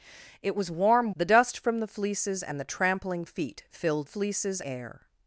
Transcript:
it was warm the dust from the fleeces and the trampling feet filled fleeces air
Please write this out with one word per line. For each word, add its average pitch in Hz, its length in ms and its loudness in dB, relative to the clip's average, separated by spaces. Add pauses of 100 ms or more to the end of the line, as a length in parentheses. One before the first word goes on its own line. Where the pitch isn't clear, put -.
(400)
it 190 140 -2
was 180 160 -2
warm 214 440 4
the 170 100 0
dust 226 340 6
from 233 200 0
the 220 80 -2
fleeces 202 560 -4
and 143 160 -6
the 139 40 -6
trampling 185 640 -2
feet - 440 -8
filled 151 400 -2
fleeces 202 580 -4
air 127 440 -10 (180)